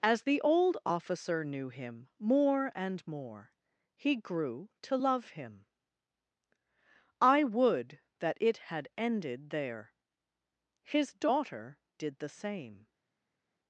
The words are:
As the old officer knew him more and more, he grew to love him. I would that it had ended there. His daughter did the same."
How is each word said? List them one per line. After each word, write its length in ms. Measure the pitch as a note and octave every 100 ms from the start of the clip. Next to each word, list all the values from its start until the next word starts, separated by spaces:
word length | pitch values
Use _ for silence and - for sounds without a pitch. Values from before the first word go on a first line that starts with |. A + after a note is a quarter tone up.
As 200 | G#3+ A#3
the 180 | - C#4+
old 380 | D4 E4 F4+ E4
officer 600 | - E3+ - F3 - E3
knew 240 | D3+ C#3 C3
him 380 | B2 B2 A#2 B2+ _
more 540 | G#3+ C#4 C#4+ C4+ C4+
and 320 | - F#3+ F#3
more, 460 | - D3+ B2+ G#2 G#2 _ _ _ _
he 200 | _ C#4
grew 540 | B3+ - E3+ C#3+ A#2 G3 _
to 160 | -
love 360 | C4 C4+ B3+ -
him. 340 | E3+ A#2+ G2+ _ _ _ _ _ _ _ _ _ _ _ _ _ _ _ _
I 220 | B3+ C#4+
would 560 | C#4+ G#3+ B3+ D3+ B2 D3 _ _
that 180 | E3 -
it 300 | A3+ A3 -
had 180 | D#3+ C#3 -
ended 520 | A#3 A3 D#3 B2 D3
there. 440 | D#3 C3+ A2+ G#2+ _ _ _ _ _ _ _ _ _
His 300 | - D4 C#4+
daughter 680 | _ - C4+ - A#2 A#2 C#3+ _ _
did 220 | D3+ C#3
the 100 | D3
same." 580 | - G#3 G3+ A#2+ G2 G#2 _ _ _ _ _ _ _